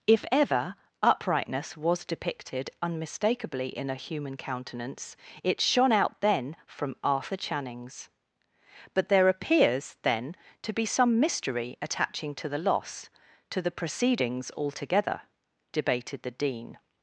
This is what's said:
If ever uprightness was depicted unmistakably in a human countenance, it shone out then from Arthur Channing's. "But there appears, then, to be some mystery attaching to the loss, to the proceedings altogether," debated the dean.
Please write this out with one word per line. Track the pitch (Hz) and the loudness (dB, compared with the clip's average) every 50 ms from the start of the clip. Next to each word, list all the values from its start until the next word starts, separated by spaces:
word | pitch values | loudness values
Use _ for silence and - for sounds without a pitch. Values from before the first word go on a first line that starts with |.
| _ | _
If | - 226 214 - - | 6 6 6 6 0
ever | - 294 285 - 139 123 135 175 196 _ _ _ _ _ - | 2 2 4 4 2 0 0 -2 -8 _ _ _ _ _ 4
uprightness | 240 - - - 190 165 139 - - 131 135 147 - - | 4 4 4 2 0 2 2 0 0 -4 -4 -4 -6 -10
was | 160 151 165 175 175 - | 0 2 2 2 2 -2
depicted | - 170 - - 180 - - - - - 131 139 - _ _ | -6 -6 -4 -4 -6 -6 -6 -12 -8 -6 -6 -6 -6 _ _
unmistakably | - 170 170 160 160 - - - 214 220 247 240 - 156 - 131 131 131 | -4 -4 -2 -4 -6 -8 -6 0 0 0 0 0 -4 -6 -4 -4 -4 -4
in | - - 135 135 | -4 -4 -4 -4
a | 131 131 | -4 -6
human | - - 160 151 147 139 135 | -6 -6 -6 -6 -6 -6 -8
countenance, | 131 - 143 131 123 127 - - 120 120 131 139 - - - - _ - - - - | -8 -6 -6 -6 -6 -6 -8 -8 -6 -6 -6 -8 -10 -14 -16 -16 _ -20 -20 -18 -4
it | - 180 - - | -2 -2 0 0
shone | - - - 254 254 262 | 0 0 4 4 4 4
out | 226 208 180 - - _ | 4 4 2 0 0 _
then | - 214 196 143 120 139 160 - - | 2 2 2 2 -2 -6 -10 -12 -18
from | - - - 147 135 - _ - | -20 -6 -4 -4 -4 -4 _ 0
Arthur | 143 139 135 139 - 196 | 0 0 0 -2 -6 -6
Channing's. | 185 - - 160 147 135 127 120 120 123 127 - - - _ _ _ _ _ _ _ _ _ _ _ _ _ - - - - _ | -6 -4 -4 -4 -4 -4 -6 -10 -12 -12 -14 -14 -16 -18 _ _ _ _ _ _ _ _ _ _ _ _ _ -20 -20 -20 -2 _
"But | 190 - - | -2 2 4
there | 202 190 185 185 | 6 6 6 6
appears, | 185 _ - - 320 330 233 120 123 135 - - - _ | 4 _ 0 2 6 6 6 6 4 0 -4 -8 -18 _
then, | - 139 120 113 120 143 180 _ - - - _ | 0 0 0 0 -2 -8 -10 _ -18 -20 -20 _
to | - - | -8 -4
be | 196 - 226 | -2 -2 -2
some | - - - 247 240 233 226 | 0 2 4 4 6 6 4
mystery | 269 330 - - - - 120 120 120 123 120 _ | 4 2 0 -2 -4 -4 -4 -4 -4 -6 -8 _
attaching | - - - - 170 - - - - 147 143 | -8 -6 -2 -2 -2 -2 -2 -8 -6 -6 -8
to | - - 143 | -6 -6 -4
the | 143 | -4
loss, | 147 175 196 143 95 - - - - - - _ _ _ _ - _ _ _ | -2 0 0 0 0 -2 -6 -14 -14 -16 -18 _ _ _ _ -20 _ _ _
to | - 190 | -6 -2
the | 160 180 | -2 -2
proceedings | - - 175 151 - - 240 254 254 - 127 120 123 127 127 - - | -4 -2 -6 -6 -2 0 2 2 4 2 2 0 0 -4 -6 -8 -6
altogether," | - 147 143 - - 147 - 175 202 - - - - - _ _ _ _ _ _ _ _ _ | -4 -4 -4 -4 -6 -4 2 2 2 2 2 -4 -4 -8 _ _ _ _ _ _ _ _ _
debated | - 156 - - 127 123 120 - - 120 | -4 -2 0 0 0 0 -2 -8 -10 -8
the | - 127 | -8 -10
dean. | 123 - 143 139 127 113 117 113 - - _ _ _ _ | -4 -2 -2 -2 -2 -4 -8 -12 -14 -16 _ _ _ _